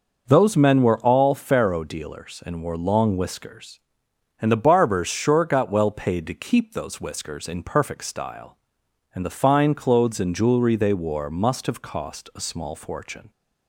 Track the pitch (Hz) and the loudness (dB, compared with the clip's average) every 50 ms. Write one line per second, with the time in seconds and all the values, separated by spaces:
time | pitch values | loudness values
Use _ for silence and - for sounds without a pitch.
0 | _ _ _ _ _ - 131 165 202 214 - 156 143 139 135 135 127 117 110 - | _ _ _ _ _ 4 6 6 6 4 4 4 4 6 6 6 4 4 2 4
1 | - 123 123 131 135 139 147 - - - 139 123 117 95 90 82 80 76 - 80 | 2 2 4 4 4 2 0 -4 -2 0 2 2 2 2 0 -4 -6 -8 -10 -10
2 | 76 76 73 - - - - - - - 87 82 82 85 82 82 85 92 104 110 | -10 -10 -12 -16 -18 -18 -20 -16 -12 -10 -10 -8 -8 -8 -6 -4 -2 0 2 2
3 | 113 110 95 90 90 85 - - - - - - - - - _ _ _ _ _ | 2 2 0 -2 -2 -4 -6 -12 -16 -18 -18 -20 -20 -20 -20 _ _ _ _ _
4 | _ _ _ _ _ _ _ _ 117 113 117 110 104 147 170 190 175 120 98 90 | _ _ _ _ _ _ _ _ 0 0 0 4 4 4 6 6 4 2 0 -2
5 | 85 - - - - 147 147 160 170 160 147 131 123 90 98 107 107 107 - - | -2 -4 -6 -4 0 2 2 2 2 0 0 -2 0 0 0 0 0 0 -2 -4
6 | - - 90 87 80 80 - _ - - - 240 226 _ - 82 73 - - - | -4 -4 -4 -4 -6 -8 -12 _ -4 0 0 0 0 _ -10 -10 -10 -10 -12 -10
7 | - 78 - - - - 73 73 - - 87 87 85 - - 147 139 - - - | -10 -10 -10 -10 -12 -12 -12 -12 -10 -10 -10 -10 -10 0 0 0 0 0 -6 -12
8 | - - - 80 67 65 58 58 58 60 _ _ _ _ _ _ _ _ _ _ | -12 -10 -10 -10 -10 -10 -12 -16 -18 -20 _ _ _ _ _ _ _ _ _ _
9 | _ _ _ 92 90 85 - - - 135 139 143 147 151 147 - - 135 123 120 | _ _ _ -8 -8 -8 -4 2 4 4 4 4 4 2 0 0 2 2 4 4
10 | 120 117 110 - 98 90 87 92 107 120 123 123 120 120 113 104 107 101 101 90 | 4 2 0 -2 -2 -2 0 2 2 2 4 2 2 2 2 2 2 0 0 0
11 | 82 80 76 76 73 73 80 87 104 123 131 - - - 117 - - - - 78 | -2 -6 -6 -6 -6 -6 -4 0 0 0 -2 -2 -6 -8 -8 -8 -14 -10 -8 -8
12 | 71 71 - - - - _ - - - - 85 78 73 80 - - - 80 71 | -8 -8 -12 -16 -20 -18 _ -12 -12 -10 -8 -10 -10 -10 -10 -12 -12 -12 -12 -12
13 | - - - - - - _ _ _ _ _ _ _ | -12 -14 -18 -18 -18 -20 _ _ _ _ _ _ _